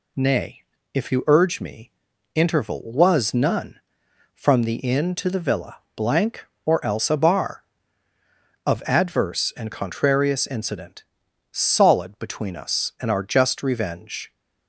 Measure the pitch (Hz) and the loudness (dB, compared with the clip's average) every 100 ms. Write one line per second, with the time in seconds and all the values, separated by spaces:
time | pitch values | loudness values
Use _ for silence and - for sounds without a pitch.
0 | _ - 135 131 85 - _ _ _ 135 | _ -2 0 0 -2 -14 _ _ _ -4
1 | - 127 - 156 180 - 76 - 113 _ | 0 0 6 6 6 -2 -8 -10 -20 _
2 | _ _ _ - 165 156 113 76 113 123 | _ _ _ 0 2 2 -2 -6 -4 4
3 | 180 165 113 123 139 208 98 - _ _ | 4 4 2 0 0 0 -6 -16 _ _
4 | _ _ _ _ - 127 113 113 127 131 | _ _ _ _ 2 4 2 -2 -2 0
5 | 175 175 185 185 160 101 76 - _ - | -2 -4 -4 -4 -2 -2 -4 -16 _ -4
6 | 110 147 220 - - _ - 160 120 107 | 0 2 0 -4 -20 _ -2 -2 0 -2
7 | - 156 160 190 143 - _ _ _ _ | -2 2 2 2 -2 -8 _ _ _ _
8 | _ _ _ _ _ _ - - - 131 | _ _ _ _ _ _ -2 -2 2 0
9 | 180 139 90 - - - 110 - 92 - | 2 0 -2 -4 -8 -8 -10 -6 -8 0
10 | 139 139 143 135 - 120 - 92 90 - | 2 2 0 -2 -4 -6 -6 -8 -10 -18
11 | _ _ _ _ _ - - - 190 107 | _ _ _ _ _ -6 -4 4 6 4
12 | 92 - - - 101 85 - - - _ | -2 -10 -10 -6 -6 -6 -6 -6 -6 _
13 | 113 101 101 135 127 - 135 117 95 85 | -2 -2 2 2 2 0 -4 -2 -4 -6
14 | 101 - - _ _ _ | -10 -12 -12 _ _ _